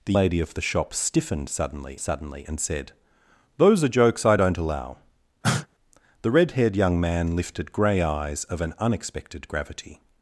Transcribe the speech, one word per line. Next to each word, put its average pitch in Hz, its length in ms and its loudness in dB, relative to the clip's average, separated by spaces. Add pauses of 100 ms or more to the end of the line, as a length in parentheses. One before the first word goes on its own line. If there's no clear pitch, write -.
The 101 80 0
lady 92 280 2
of 82 140 -4
the 92 80 -8
shop - 320 -2
stiffened - 560 -4
suddenly 69 500 -8
suddenly 71 460 -8
and 80 140 -6
said, 73 320 -6 (640)
"Those 185 280 6
are 139 40 2
jokes 120 380 4
I 107 100 6
don't 92 240 2
allow." 71 400 -6 (1200)
The 113 100 0
red 165 200 4
haired 113 260 2
young 90 240 4
man 85 340 0
lifted - 380 -6
grey 101 300 2
eyes 76 420 -4
of 85 160 -6
an 80 180 -4
unexpected 95 680 -6
gravity. - 540 -10 (200)